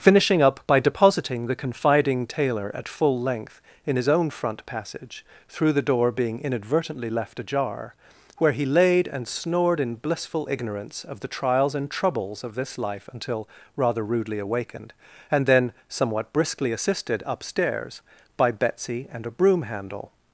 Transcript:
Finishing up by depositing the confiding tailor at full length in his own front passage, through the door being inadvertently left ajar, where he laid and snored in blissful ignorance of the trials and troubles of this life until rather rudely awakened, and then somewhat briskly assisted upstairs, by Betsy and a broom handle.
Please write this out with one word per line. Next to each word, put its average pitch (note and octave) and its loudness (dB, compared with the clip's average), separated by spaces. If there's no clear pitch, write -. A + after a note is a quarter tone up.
Finishing G3 6
up C3+ 6
by C#3 4
depositing C3+ 2
the A#2+ -2
confiding C#3 0
tailor A2+ -4
at - -10
full C3+ 0
length A#2+ -6
in C#3 -2
his B2 0
own D#3+ 2
front - -6
passage, - -12
through D#3 0
the C#3+ 2
door A#2+ 2
being A#2 -2
inadvertently C3 -4
left A2 -6
ajar, A#2 -4
where D#3 6
he C3 -2
laid F3+ 4
and B2+ -8
snored F3 0
in A#2+ -2
blissful D#3 -4
ignorance A2 -6
of B2 -10
the - -8
trials C3+ 0
and C#3 -4
troubles G#2+ -2
of A2+ -10
this B2+ -6
life G2+ -6
until A2+ -6
rather A#2 2
rudely G#2+ -2
awakened, A2 -6
and C#3 2
then B2+ 6
somewhat A2 -2
briskly C#3+ 0
assisted A#2 -2
upstairs, B2 -4
by B2 6
Betsy A#2+ -4
and A#2 -10
a A#2 -4
broom F3+ 4
handle. G2+ -10